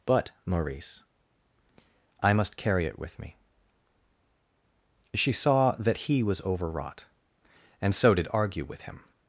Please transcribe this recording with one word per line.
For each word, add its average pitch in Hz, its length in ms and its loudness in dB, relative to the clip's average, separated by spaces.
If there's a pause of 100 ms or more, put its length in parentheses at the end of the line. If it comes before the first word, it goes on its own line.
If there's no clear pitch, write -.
"But, - 260 2 (140)
Maurice" 76 580 -4 (1160)
"I 101 120 4
must 104 240 0
carry 92 280 0
it - 140 -6
with - 200 -12
me." - 180 -16 (1800)
She - 180 0
saw 135 460 4
that 110 200 0 (100)
he 139 160 2
was 101 180 0
overwrought, 82 640 -4 (760)
and 98 120 2
so 113 200 6
did 87 180 0
argue 101 340 -2
with - 180 -14
him. - 200 -16 (260)